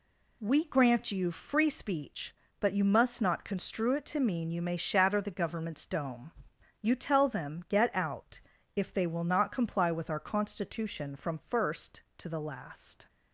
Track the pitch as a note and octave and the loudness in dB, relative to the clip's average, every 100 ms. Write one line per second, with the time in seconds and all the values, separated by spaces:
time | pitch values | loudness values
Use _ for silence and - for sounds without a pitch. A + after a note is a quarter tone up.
0 | _ _ _ _ G#3 C#4+ E4 C4+ B3 A#3+ | _ _ _ _ 2 2 4 6 6 6
1 | - F#3+ F3 E3 - D4 D#4 - - E3 | 0 0 -2 -2 -2 2 2 0 -4 -4
2 | C#3+ - - _ _ _ G3+ G3+ G3+ G#3+ | -4 -10 -12 _ _ _ 0 2 4 4
3 | B3 - F#3+ E3 - F#3 - - A#3 C#4+ | 4 2 0 0 -4 -6 -4 -2 0 0
4 | - D4 A#3+ E3+ E3 E3+ F3 F3 - G3 | -2 0 0 0 -2 -2 -2 -2 2 4
5 | F#3+ G3+ G3 F3+ E3 E3 E3 D#3 - F3 | 4 2 -2 -2 -2 -2 -6 -8 -4 -4
6 | C#3+ A#2+ C#3 - - _ _ _ G#3+ B3+ | -4 -8 -14 -18 -20 _ _ _ -2 0
7 | - C4+ C#4 G3+ D3 D#3+ - G3+ A#3+ F#3 | 4 4 4 0 -4 -8 0 2 4 2
8 | D#3+ B2 _ - - _ _ - G3 G3 | -2 -4 _ -20 -20 _ _ -4 -2 0
9 | F3 E3 E3+ F3+ G3+ - A#3 - E3+ E3 | 0 0 2 2 2 0 0 2 2 0
10 | D#3 D3+ - G#3 G#3 - G3 - A3 - | -4 -6 -2 -2 -2 -4 -6 -4 -6 -4
11 | C#3+ C#3 F3 D#3+ _ A#3+ E3+ D#3+ - - | -8 -4 -6 -6 _ 0 0 -2 -8 -12
12 | _ - E3 D#3+ D3+ C3 C#3 - - - | _ -14 -8 -6 -6 -10 -14 -14 -14 -14
13 | - _ _ | -16 _ _